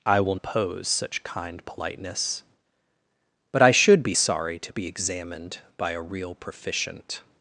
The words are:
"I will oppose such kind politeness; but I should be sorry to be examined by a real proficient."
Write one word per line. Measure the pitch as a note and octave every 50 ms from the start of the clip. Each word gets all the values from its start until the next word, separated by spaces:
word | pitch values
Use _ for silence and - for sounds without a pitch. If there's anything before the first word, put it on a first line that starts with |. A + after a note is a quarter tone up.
| _
"I | A2 G2+ G2+
will | G2 F#2+ F#2+
oppose | F#2 - - - A2+ G#2 F2+ F2+ F#2 F2+ -
such | - - - - - -
kind | _ - - - F2 F2 E2+ E2+ _
politeness; | - - - E2 F2 - - F#2+ F2+ E2+ - - - - - _ _ _ _ _ _ _ _ _ _ _ _ _ _ _ _ _ _ _ _ _ _
but | - C3+
I | B2+ B2+
should | B2 - - G#3 G3+ F3
be | B2 G#2+
sorry | F2+ - - - F#2 D#2 E2 E2 E2+ E2+
to | - -
be | - A2+ F2+
examined | E2+ F2+ - F#2+ F#2 F2+ F2+ F2 E2+ F2 E2 E2+ F2+ - - - _ _
by | - F2+ E2+
a | E2+ E2+
real | E2 E2+ G2 F#2+ F2+ F2+ F2
proficient." | _ - - - - - F#2+ F2 - - - E2 E2 - - - - - _ _ _